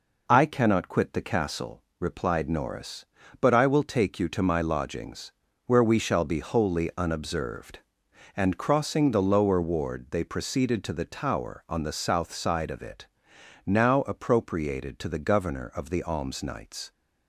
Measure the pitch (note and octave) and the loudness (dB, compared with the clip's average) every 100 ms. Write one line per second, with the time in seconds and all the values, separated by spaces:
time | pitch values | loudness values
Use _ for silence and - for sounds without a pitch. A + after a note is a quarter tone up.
0 | _ _ - B2 D3+ - A#2 F#2 - - | _ _ 4 4 4 2 4 4 2 -2
1 | - - - F#2 D2 - A#1+ A1+ _ _ | 0 -4 -2 -2 -2 -6 -10 -12 _ _
2 | F2 - F#2 E2+ D2 D#2+ A#1+ - - - | -6 -2 0 0 0 -2 -2 -8 -12 -16
3 | - _ - - C3 A#2 C3+ D3 C#3 B2+ | -18 _ -20 2 4 6 6 2 0 0
4 | G2 - E2+ - F#2 E2+ E2 D2+ C2 C2+ | 0 0 -4 0 2 2 2 -2 -2 -8
5 | A#1 - - _ _ _ - B2 A2+ A2+ | -10 -12 -16 _ _ _ 2 4 6 2
6 | - F#2 D#2 D#2+ - A#2+ G#2 E2+ E2+ - | 2 0 2 -2 0 0 2 0 -2 -2
7 | F2 D#2+ D2 E2 B1 G#1+ - - _ _ | -2 -2 -4 -6 -6 -8 -16 -20 _ _
8 | _ _ - - F#2+ F2+ - D3 D3 D#3+ | _ _ -14 0 0 0 0 0 0 2
9 | D3 G#2+ F#2+ G2+ G#2 F2+ E2 E2+ C2 B1+ | 2 2 4 4 4 2 2 -2 -2 -6
10 | B1 E2+ E2 F2+ - C3+ B2+ A2+ - D#2+ | -6 -4 -4 -6 -4 -2 0 -2 -4 -6
11 | E2 - C#3+ F2+ A1+ G1+ - E2+ D2+ - | -6 -6 -4 -4 -4 -14 -6 -4 -4 -4
12 | - F2+ D#2+ - G2 E2 D2+ C2 A1+ - | -2 -2 -2 -6 -2 -2 -4 -8 -12 -16
13 | - _ _ - - - - G#2 A#2+ C3+ | -20 _ _ -20 -20 -10 0 2 4 2
14 | - - - A#2+ - F2+ D2 C2 C2 C2 | 0 -6 2 2 2 -4 -2 -4 -8 -8
15 | F2 D#2 D2+ G#2 F2+ C2+ A#1 - D2 F2 | -6 -4 2 2 0 -6 -8 -10 -4 -4
16 | D#2+ D#2 C2+ C2 C#2 A1 G#1+ - - _ | -2 -4 -4 -6 -8 -10 -12 -14 -14 _
17 | _ _ | _ _